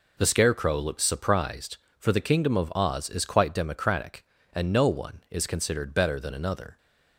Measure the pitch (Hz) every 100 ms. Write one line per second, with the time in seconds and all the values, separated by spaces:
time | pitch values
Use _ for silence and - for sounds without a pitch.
0 | _ _ 98 - 117 113 85 73 76 -
1 | - - - 98 - 58 - - _ _
2 | - 98 - 156 147 107 82 - 95 67
3 | - 90 - 107 85 85 80 73 - 85
4 | 52 - _ _ _ - 90 107 139 -
5 | - - _ 85 - 87 - 76 71 73
6 | 87 69 73 67 87 92 - _ _ _
7 | _